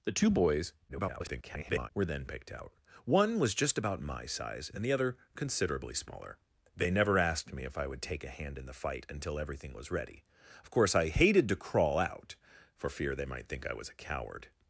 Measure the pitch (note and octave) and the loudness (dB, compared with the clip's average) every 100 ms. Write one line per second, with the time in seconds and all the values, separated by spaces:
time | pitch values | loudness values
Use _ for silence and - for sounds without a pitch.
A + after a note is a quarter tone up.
0 | - - G#3+ F3+ F2 D2+ F2+ _ _ - | -4 4 4 6 6 4 -2 _ _ -4
1 | F#2+ - - C2 - - - C#2+ A1+ - | -4 -4 -8 -8 -8 -10 -4 -4 -2 -2
2 | F2 C#2+ C2 - - A#1 - _ _ - | -2 -2 -6 -12 -12 -12 -14 _ _ -14
3 | - F3 G#3 A3+ B2 - C#3+ - G#2+ F#2 | 2 4 4 4 2 2 0 0 -2 -4
4 | C#2+ B1 A#1+ - A1+ A1+ - - A#2 C3+ | -6 -8 -8 -6 -6 -8 -10 -4 0 2
5 | C3 B2+ _ - C#3+ - F2+ C#2 B1 - | 0 -2 _ -8 -6 0 0 -2 -4 -8
6 | - G1+ G1+ - _ _ _ - F2+ F#2 | -8 -12 -14 -16 _ _ _ -2 2 4
7 | G#2 F#2+ E2+ D#2+ - C#2 C2 D2 C#2 C2 | 6 6 4 0 -6 -8 -6 -6 -6 -6
8 | - C#2+ C2+ - D2 C2+ C2 A#1+ D2 C2 | -6 -6 -8 -8 -8 -8 -12 -8 -6 -6
9 | - D2 D#2 D2 D2+ C#2 C#2 A#1+ B1+ F2 | -10 -8 -4 -4 -4 -8 -10 -12 -4 -4
10 | B1 - _ _ - - - - G2+ F#2+ | -4 -14 _ _ -20 -20 -2 4 6 4
11 | D#2+ - G3 G3 A#2 G2 - A2 D#2+ D2+ | 2 6 8 8 4 -2 2 4 4 4
12 | F2 - - - _ - _ _ C#2 - | 0 -2 -16 -20 _ -20 _ _ -6 -2
13 | C#2+ C2+ C2+ B1 A#1 C2 - A1+ A1+ - | -4 -2 -6 -8 -8 -8 -6 -6 -8 -14
14 | - C#2 G#1+ G1+ - _ | -6 -6 -6 -12 -16 _